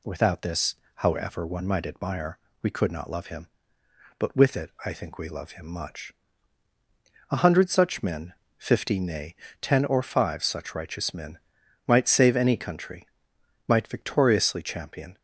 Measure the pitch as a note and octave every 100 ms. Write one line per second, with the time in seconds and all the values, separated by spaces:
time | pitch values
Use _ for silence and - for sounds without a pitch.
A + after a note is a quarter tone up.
0 | - F2 G#2+ F2+ F2 D#2+ - - _ -
1 | F#2 D#2 - - E2 F2 F#2+ F#2 E2 -
2 | F#2+ F#2 D#2 - _ _ G#2+ - F#2+ E2
3 | - E2+ - D#2+ D#2+ _ _ _ _ _
4 | - _ A2 - C3+ - D#2+ - - E2
5 | F2 E2 D#2+ D2+ D2 - D#2+ E2+ C#2+ -
6 | - _ _ _ _ _ _ _ _ _
7 | _ _ _ C3 F3 F3 F#3 - F3+ -
8 | F#2 D#2 F2 _ _ _ - A#2 - G2
9 | F2+ D#2 D2+ - - - - C3+ C#3 C3
10 | C3 C3+ G2 D#2 - E2+ - E2+ D#2+ -
11 | - F2 D#2 E2+ _ _ _ _ - B2
12 | - - B2+ B2 B2 A#2 - D#2+ - F2
13 | _ _ _ _ _ _ - A2+ - -
14 | - - C3 G#2 - F2+ - E2+ D#2 -
15 | D#2+ F#2+